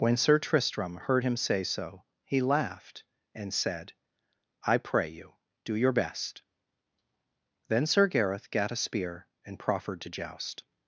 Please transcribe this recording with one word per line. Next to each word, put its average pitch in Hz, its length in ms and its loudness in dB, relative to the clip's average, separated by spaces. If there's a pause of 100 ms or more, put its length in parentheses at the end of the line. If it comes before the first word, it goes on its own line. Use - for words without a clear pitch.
When 117 160 4
Sir 151 220 6
Tristram 98 560 0
heard 127 300 0
him 123 120 2
say 98 300 0
so 90 400 -6 (180)
he 135 180 0
laughed, 127 640 -2 (320)
and 101 180 -8
said: 87 420 -4 (720)
I 117 120 4
pray 101 320 0
you 82 240 -14 (320)
do 110 100 -2
your 123 160 4
best. - 520 -2 (1200)
Then 120 180 2
Sir 202 220 4
Gareth 104 420 -2
gat 104 220 0
a 120 60 -4
spear 87 500 -4 (180)
and 98 140 -10
proffered 95 440 -2
to - 60 -10
joust. 85 540 -10 (240)